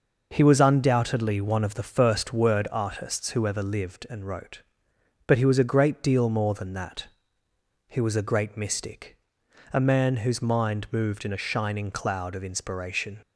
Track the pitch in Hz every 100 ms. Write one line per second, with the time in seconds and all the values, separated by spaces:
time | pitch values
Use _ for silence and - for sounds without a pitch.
0 | _ _ _ - 147 135 135 139 131 120
1 | 117 123 110 101 101 110 104 - - -
2 | 120 104 - 113 113 104 101 113 101 -
3 | - - - 120 107 101 98 104 90 -
4 | - 113 98 90 - - _ _ _ _
5 | _ _ - 127 135 131 123 135 147 139
6 | 139 131 117 110 107 101 92 95 87 -
7 | - _ _ _ _ _ _ _ _ -
8 | 113 107 101 110 104 107 101 - - -
9 | - _ _ _ _ _ - 135 131 135
10 | 131 127 120 120 117 117 110 104 - 113
11 | 110 101 104 98 - 117 107 104 101 -
12 | 110 95 90 95 95 92 - 92 90 92
13 | - 101 _